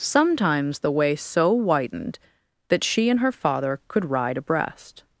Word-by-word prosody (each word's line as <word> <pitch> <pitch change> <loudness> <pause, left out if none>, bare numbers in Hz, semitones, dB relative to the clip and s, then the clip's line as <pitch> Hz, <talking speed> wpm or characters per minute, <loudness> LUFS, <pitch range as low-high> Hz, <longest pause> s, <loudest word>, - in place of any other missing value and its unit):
Sometimes 155 - +2
the - - -1
way 145 0 +2
so 165 +4 +1
widened 160 - -1 0.5
that 175 - +2
she 225 +1 +2
and 245 0 +3
her 260 +1 +2
father 135 - -2
could 210 -7 -2
ride 125 -2 -1
abreast. 155 +4 -5
155 Hz, 150 wpm, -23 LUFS, 140-225 Hz, 0.5 s, and